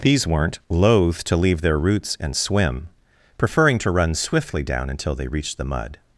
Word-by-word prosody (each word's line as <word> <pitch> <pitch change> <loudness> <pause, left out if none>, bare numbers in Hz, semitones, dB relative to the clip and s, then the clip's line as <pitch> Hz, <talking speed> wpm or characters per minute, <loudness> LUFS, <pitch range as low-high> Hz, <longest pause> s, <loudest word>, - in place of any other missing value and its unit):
These 135 -3 +4
weren't 80 -1 -1
loath 90 -2 +3
to 90 - +1
leave 90 -1 +2
their 80 -3 +2
roots 95 +4 0
and - - -6
swim, 85 -7 0 0.5
preferring 155 -7 +3
to 100 - -1
run 85 -2 +1
swiftly 150 - -1
down 65 0 -4
until 70 +1 -5
they 65 - -7
reached 75 +2 -5
the - - -7
mud. 70 -2 -7
85 Hz, 185 wpm, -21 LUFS, 75-100 Hz, 0.5 s, These